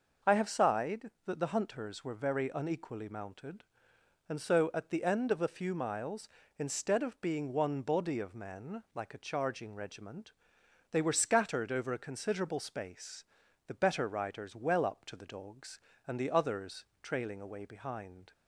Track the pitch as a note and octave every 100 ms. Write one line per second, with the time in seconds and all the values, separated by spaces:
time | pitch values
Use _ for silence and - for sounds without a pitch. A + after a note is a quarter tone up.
0 | _ _ - G3+ G#3+ - F3+ A2 C3 A3
1 | A#3+ _ - F3+ E3+ A3 G3+ C3+ G#2+ G2+
2 | C3 A2 C#3 C3+ C3 D3 D#3 D#3+ - A2
3 | G#2+ G#2+ G2+ - C3+ G3 - _ _ _
4 | _ _ - D3+ - E3+ D#3+ D#3+ - E3
5 | F3 G#3 B3 F#3 E3+ - F#3 F#3 A#2+ G#2
6 | C3 G#3 - - _ - C#3+ - - G#3
7 | C#4+ - F3 D3+ C#3+ C3+ D3 C#3+ B2 E3
8 | F3 B2+ G2 A2 G2 F#2+ B2 A3 - -
9 | A2 - - D3+ C3+ B2 A2 G#2 G2+ -
10 | G2+ D#3 - _ _ _ _ _ _ E3
11 | D#3+ D3 - A3+ G#3+ C3+ A2 C3 B2 A#2+
12 | - C3 - F#3+ F3 D3+ - - F#2+ F2
13 | - - - _ _ _ - - F#3+ D#3+
14 | A#2 G#2 G2+ G#2+ G2+ A2+ C3 F3+ A2+ -
15 | - F#2+ F#2+ G2+ G2 A#2+ - - _ _
16 | - B2 B2+ E3 C#3+ G2+ F#2+ - - _
17 | - C#3 A2+ G2 G2+ G2+ G2+ G#2 C#3 A#2
18 | F#2+ F#2 F2+ _